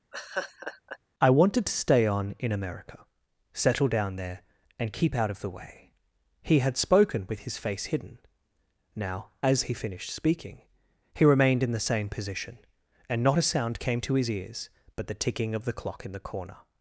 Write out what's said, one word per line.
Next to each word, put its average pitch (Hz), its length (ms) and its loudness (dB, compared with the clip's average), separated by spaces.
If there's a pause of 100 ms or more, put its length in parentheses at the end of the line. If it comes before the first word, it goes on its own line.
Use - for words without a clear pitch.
(1200)
I 131 120 6
wanted 190 340 6
to - 80 -6
stay 123 320 4
on 101 340 0
in 113 140 -2
America, 95 540 -8 (460)
settle - 340 2
down 101 300 -2
there, 90 260 -8 (340)
and 110 140 -4
keep - 240 -2
out 110 160 0
of 101 120 -8
the 98 80 -4
way" - 420 -16 (500)
He 160 160 4
had 127 180 2
spoken 185 540 2
with 110 120 -6
his - 140 -8
face 101 300 -6
hidden; 131 320 -6 (760)
now, 95 340 -6 (140)
as 135 260 2
he 120 40 -2
finished - 360 -8
speaking, - 520 -2 (520)
he - 100 4
remained 131 380 6
in 123 80 2
the 113 100 -2
same 104 300 -2
position, - 480 -8 (500)
and 117 140 -2
not 139 160 4
a 165 60 4
sound 117 360 0
came 123 220 -2
to 135 140 -2
his 127 160 2
ears 101 400 -6 (260)
but - 120 -6
the 104 120 -8
ticking 110 340 -2
of 110 120 -4
the 120 80 -2
clock - 320 -8
in 92 80 -8
the 95 60 -10
corner. 92 400 -10 (200)